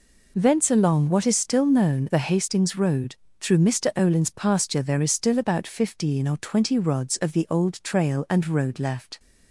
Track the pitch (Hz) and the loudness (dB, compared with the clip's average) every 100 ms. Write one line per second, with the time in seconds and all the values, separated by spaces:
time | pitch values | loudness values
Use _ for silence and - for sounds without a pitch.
0 | _ _ _ 190 226 311 - 233 185 156 | _ _ _ 0 2 2 2 2 4 4
1 | 147 190 240 220 - 247 285 262 180 135 | 2 2 2 -2 0 0 4 4 4 0
2 | 139 160 135 190 - 196 185 190 196 139 | 0 -2 0 -2 0 0 0 0 0 0
3 | 127 - - _ - 175 185 - - - | -4 -12 -20 _ 2 4 4 2 -2 0
4 | 185 165 160 - 208 196 - 151 135 143 | 2 2 -2 -2 0 0 0 -4 -2 -2
5 | 151 - 233 240 233 170 - - 220 - | -2 0 0 0 0 -2 -4 -4 -4 -2
6 | 156 135 139 151 - 214 220 254 165 135 | -2 -2 -2 -4 -2 -2 0 0 0 -2
7 | 131 - 165 165 160 170 180 - - 196 | -4 -4 -2 -2 -2 0 -2 -4 -4 -2
8 | 156 139 147 185 160 156 131 127 135 127 | 0 -2 -2 -2 0 -2 -2 -4 -6 -6
9 | - - _ _ _ | -12 -20 _ _ _